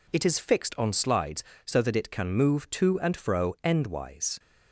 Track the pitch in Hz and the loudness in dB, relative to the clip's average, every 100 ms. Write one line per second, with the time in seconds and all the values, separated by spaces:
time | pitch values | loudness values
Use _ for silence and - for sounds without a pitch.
0 | _ 165 185 - - 220 - - 113 98 | _ 0 2 0 2 2 2 -2 0 2
1 | 131 113 76 76 - - - 127 117 110 | 2 2 0 -6 -10 -16 0 0 2 -2
2 | - - 90 98 143 147 - - 185 185 | -2 -4 -2 2 2 0 -4 0 2 2
3 | 170 175 - 90 90 - 165 165 120 73 | -2 -2 -2 0 0 -2 0 0 0 -6
4 | 65 71 - - _ _ _ | -10 -8 -6 -8 _ _ _